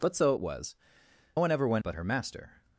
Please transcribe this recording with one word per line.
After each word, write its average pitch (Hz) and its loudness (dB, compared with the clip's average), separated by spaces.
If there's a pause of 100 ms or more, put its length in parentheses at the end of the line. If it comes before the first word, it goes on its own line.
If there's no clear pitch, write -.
But - 0
so 139 4
it 117 0
was; 78 -6 (640)
one 170 2
ever 139 2
went 110 2
but 82 -4
her 82 -6
master. 107 -6 (180)